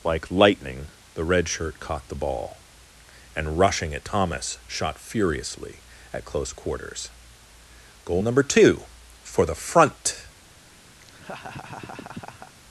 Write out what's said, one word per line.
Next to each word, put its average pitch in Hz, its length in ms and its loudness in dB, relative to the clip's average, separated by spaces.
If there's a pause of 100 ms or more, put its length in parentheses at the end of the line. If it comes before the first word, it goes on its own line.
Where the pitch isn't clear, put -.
Like 80 280 -2
lightning 82 560 4 (260)
the 85 100 -4
Red 87 240 2
Shirt 80 320 -6
caught - 300 -8
the 76 60 -8
ball, 69 440 -6 (760)
and 78 240 -2
rushing 95 340 2
at 71 140 -10
Thomas, 87 600 -2
shot - 320 -6
furiously - 840 -4 (320)
at 60 100 -8
close 71 300 -6
quarters. - 580 -10 (920)
Goal 90 160 2
number 120 240 4
two - 400 6 (400)
for - 200 2
the 78 120 0
Front! - 680 2 (2500)